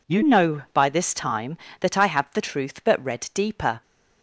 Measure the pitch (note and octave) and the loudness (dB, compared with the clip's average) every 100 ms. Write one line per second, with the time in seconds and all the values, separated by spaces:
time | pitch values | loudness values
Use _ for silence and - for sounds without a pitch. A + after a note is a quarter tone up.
0 | - F#3 D#4 A3 E3+ D3 - D3 C#3 D#3 | 0 0 4 4 4 -2 -2 2 2 2
1 | F3+ - C#3+ A2 A#2+ E3 - - F3+ G3 | -2 -6 -4 -4 -6 -12 -16 -4 -2 2
2 | G3 D3 - - - C#3+ C3+ - - - | 2 0 -2 -6 -4 -6 -6 -2 0 0
3 | C3 A#2+ - - G#3 - B2 A2+ _ _ | -2 -8 -6 -4 -4 -2 -4 -4 _ _
4 | _ _ | _ _